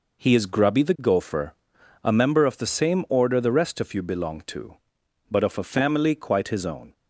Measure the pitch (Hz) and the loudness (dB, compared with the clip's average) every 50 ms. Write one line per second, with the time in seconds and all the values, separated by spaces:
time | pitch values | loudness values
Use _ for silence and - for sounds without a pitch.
0 | _ _ _ _ - 131 120 117 104 92 95 107 104 101 104 131 147 147 180 147 | _ _ _ _ 2 4 4 4 2 0 2 4 4 4 4 2 2 2 -2 0
1 | 120 117 92 87 - - - 76 73 76 _ _ _ _ _ _ _ _ _ _ | 2 2 2 2 0 -2 -6 -6 -6 -6 _ _ _ _ _ _ _ _ _ _
2 | - 113 110 113 123 139 151 156 151 131 - - 117 - - - 156 165 180 180 | -2 0 2 2 2 2 4 2 2 2 0 -4 -8 -6 -2 -2 -2 0 0 -2
3 | - _ 135 127 123 123 127 127 120 120 117 151 170 - - - 110 - - 98 | -2 _ 0 0 2 2 0 0 0 2 2 0 0 -2 -4 -8 -8 -6 -6 -6
4 | 90 87 92 90 87 78 78 76 - - - 71 53 57 - _ _ _ _ _ | -4 -4 -4 -4 -4 -6 -6 -8 -12 -12 -12 -12 -12 -12 -20 _ _ _ _ _
5 | _ _ _ _ _ _ - 101 104 98 - - 95 - - 135 135 143 151 147 | _ _ _ _ _ _ 0 0 0 0 -2 -4 -8 -2 0 0 0 2 0 0
6 | 151 156 151 151 - - 104 98 98 - 113 98 90 87 78 62 60 - _ _ | 0 0 -2 _ -4 -2 -2 -2 0 -2 -6 -4 -4 -6 -8 -10 -14 -20 _ _
7 | _ | _